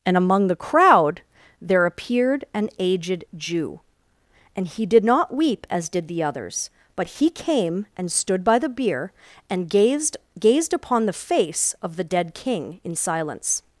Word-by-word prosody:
And 180 0 +3
among 190 +2 +4
the 180 - +1
crowd 295 - +6 0.4
there 185 -2 +3
appeared 250 - -1
an 210 0 -2
aged 185 -1 -1
Jew. 165 0 -5 0.7
And 190 -2 -4
he 220 +7 -5
did 230 0 +6
not 245 +2 +3
weep 290 -8 0
as 170 -2 -3
did 175 -2 -4
the 170 -1 -4
others; 145 -1 -5 0.3
but - - -3
he 305 +3 +4
came 215 - -2
and 180 -1 -6
stood 185 +2 +1
by 225 +3 +5
the 315 +6 -2
bier, 235 -7 -3 0.3
and 180 -3 -4
gazed 255 - +3 0.2
gazed 290 +11 +3
upon 245 -9 0
the 195 - -1
face 350 - 0
of 165 - -8
the 185 - -2
dead 175 -1 -2
king 220 -9 -6
in 170 - -8
silence. 160 -1 -1
190 Hz, 165 wpm, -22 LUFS, 175-245 Hz, 0.7 s, crowd